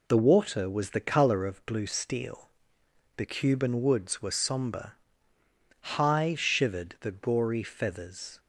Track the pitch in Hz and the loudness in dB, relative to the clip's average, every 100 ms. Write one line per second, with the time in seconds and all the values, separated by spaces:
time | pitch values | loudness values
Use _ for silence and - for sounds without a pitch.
0 | _ 117 117 196 - - 92 101 98 110 | _ 4 8 6 4 -4 -2 -4 -2 -4
1 | - 151 135 98 95 95 - 110 104 - | 0 4 4 4 -2 -6 -6 -4 -4 -6
2 | - 123 123 - - _ _ _ _ _ | -6 -8 -8 -12 -18 _ _ _ _ _
3 | _ - 107 - 139 135 131 120 131 123 | _ -10 -8 -2 0 2 0 0 2 2
4 | 92 - 98 - - 131 127 104 - - | 0 -6 -4 -4 -2 -2 -4 -6 -10 -18
5 | _ _ _ _ _ _ _ _ - - | _ _ _ _ _ _ _ _ -8 0
6 | 147 151 160 165 - - 127 92 87 - | 2 2 0 -2 -2 2 2 0 -8 -8
7 | 110 95 - 117 117 113 104 - 110 90 | -10 -4 0 2 2 -2 -4 -4 -4 -4
8 | 87 92 - - | -14 -14 -16 -16